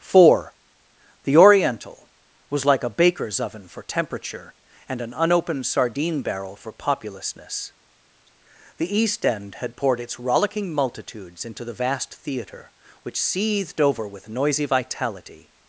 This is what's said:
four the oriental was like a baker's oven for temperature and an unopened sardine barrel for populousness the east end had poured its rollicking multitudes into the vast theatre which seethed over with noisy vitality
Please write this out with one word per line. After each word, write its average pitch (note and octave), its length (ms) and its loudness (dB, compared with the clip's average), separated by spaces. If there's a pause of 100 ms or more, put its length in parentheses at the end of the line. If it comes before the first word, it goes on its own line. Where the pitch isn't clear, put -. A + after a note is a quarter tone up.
four C3+ 540 6 (680)
the C#3+ 140 4
oriental E3+ 720 6 (420)
was C#3 140 -4
like C#3 180 4
a A#2+ 60 -4
baker's D3 500 0
oven G#2 280 -8
for - 140 -16
temperature - 720 -8 (340)
and B2 140 -4
an A#2 100 -6
unopened E3 540 0
sardine C#3 560 0
barrel G2 340 -6
for - 160 -14
populousness - 1000 -8 (1040)
the F#3 200 -2
east A3 280 -2
end G2+ 300 -2
had A#2+ 200 -8
poured B2+ 240 0
its A#2+ 200 -10
rollicking F3 520 0
multitudes A2 720 -6
into A2+ 220 -10
the A2+ 80 -8
vast B2+ 400 -4
theatre A#2 580 -10 (300)
which - 180 -8
seethed G3+ 600 -2
over B2 260 2
with G2+ 220 -14
noisy C#3+ 360 -2
vitality A2+ 840 -6 (180)